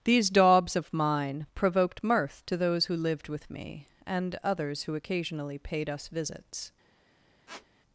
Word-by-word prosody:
These 230 -4 +5
daubs 185 -2 +7
of 175 -3 -2
mine 150 -2 -1
provoked 185 -1 +1
mirth 215 -10 +1
to 180 - -2
those 170 -1 +2
who 180 - -3
lived 160 -2 -3
with 150 0 -9
me, 150 -3 -12 0.2
and 180 -1 -3
others 150 -7 -2
who 155 - -5
occasionally 155 -4 -5
paid 155 0 -5
us 145 0 -8
visits. 165 -2 -7
165 Hz, 145 wpm, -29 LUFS, 150-185 Hz, 0.2 s, daubs